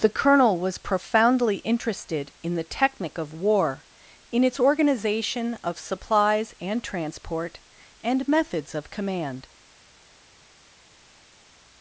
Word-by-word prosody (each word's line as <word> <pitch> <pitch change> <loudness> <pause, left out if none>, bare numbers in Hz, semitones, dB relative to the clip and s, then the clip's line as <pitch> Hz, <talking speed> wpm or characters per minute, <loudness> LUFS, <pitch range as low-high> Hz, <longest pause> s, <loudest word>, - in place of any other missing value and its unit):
The 220 - +6
colonel 255 -5 +5
was 185 +1 -3
profoundly 225 +3 +3
interested 205 -11 -3
in 170 +1 -3
the 165 - -2
technic 190 - -1
of 160 -1 -7
war, 195 -6 +1 0.5
in 240 +2 +3
its 255 +1 +1
organization 235 -5 +1
of 170 0 -4
supplies 210 +5 +1
and 210 +7 -4
transport, 165 0 -6 0.4
and 260 +4 -1
methods 285 - 0
of 150 -1 -7
command. 170 -11 -5
210 Hz, 105 wpm, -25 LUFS, 170-240 Hz, 0.5 s, The